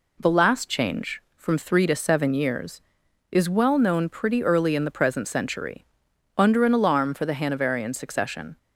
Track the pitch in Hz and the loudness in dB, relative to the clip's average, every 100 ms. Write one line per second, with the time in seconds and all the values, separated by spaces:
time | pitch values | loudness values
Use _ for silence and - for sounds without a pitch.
0 | _ _ 170 170 180 254 - - 110 - | _ _ 2 4 4 2 -4 -2 -2 -4
1 | - - _ _ - 160 - 180 180 151 | -8 -14 _ _ -2 -2 2 2 2 0
2 | - 156 139 135 143 120 - - _ _ | 2 2 2 0 -2 -4 -10 -16 _ _
3 | _ _ _ 185 175 190 247 285 214 170 | _ _ _ -2 0 2 2 4 2 2
4 | 165 - 220 240 170 170 165 147 147 - | -2 -4 -2 0 2 2 2 0 -2 0
5 | 131 131 101 131 - - 65 - _ _ | 0 0 -4 -4 -4 -6 -10 -12 _ _
6 | _ _ _ - 202 226 240 240 190 139 | _ _ _ 2 2 4 2 2 2 2
7 | 139 139 156 139 143 139 131 127 113 131 | 0 -2 -4 -2 -4 -2 -2 -2 -6 -8
8 | - - 104 - 78 - _ | -6 -6 -6 -8 -14 -18 _